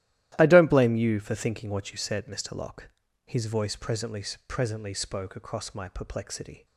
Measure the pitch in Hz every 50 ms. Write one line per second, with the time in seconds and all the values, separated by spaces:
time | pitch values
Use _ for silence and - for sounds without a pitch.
0 | _ _ _ _ _ _ - - 160 151 175 180 165 - 151 135 123 117 117 113
1 | 117 117 110 101 101 - 113 - - 120 107 - - 104 101 98 - - - -
2 | - - 110 101 - - 98 - - - - 101 - - - - - - _ _
3 | _ _ _ _ _ - - 127 113 110 113 110 107 104 - - - - 117 104
4 | - 113 110 104 98 - - - _ - - - 131 110 107 110 107 101 98 -
5 | - - - 101 95 95 - 117 - - - 107 - - - 110 92 92 _ -
6 | 104 - - 104 101 - - - - - - - _ _ _